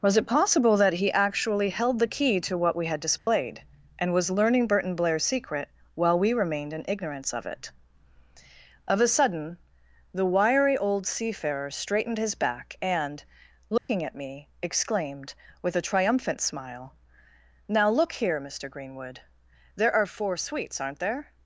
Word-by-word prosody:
Was 200 +1 +4
it 220 - +4
possible 270 - +5
that 200 -2 +5
he 195 +3 +1
actually 205 0 +2
held 235 +5 0
the 230 -1 +1
key 260 -10 +2
to 180 +1 -3
what 175 -1 +1
we 170 -1 -2
had 155 -2 -2
displayed, 165 +8 0 0.4
and 180 0 0
was 180 +1 +1
learning 230 +5 +3
Burton 200 -4 +1
Blair's 165 -2 +1
secret 150 - -2 0.2
while 170 +1 +3
we 205 +6 +2
remained 155 -9 -2
in 160 0 -7
ignorance 160 -9 -4
of - - -6
it! - - -9 1.2
Of - - +2
a 240 - +6
sudden, 175 - +1 0.5
the 190 +1 -1
wiry 240 +10 +4
old 200 -4 -1
seafarer 150 -12 -3
straightened 215 - -2
his 220 -1 -1
back, 120 0 -4
and, 150 -6 -2 0.5
looking 225 -4 -1
at - - -7
me, 140 +1 -11
exclaimed, 155 -6 -2 0.3
with 180 0 -3
a 175 - +1
triumphant 210 +6 +1
smile 130 0 -5 0.7
"Now, 210 0 +4
look 325 +8 +2
here, 175 -10 -1
Mister 140 0 -10
Greenwood, 130 -2 -13 0.6
there 225 +3 +2
are 215 -2 +3
four 200 -1 -4
suites, 295 - -5
aren't 135 +1 -6
there? 230 +11 -4
190 Hz, 160 wpm, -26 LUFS, 155-220 Hz, 1.2 s, a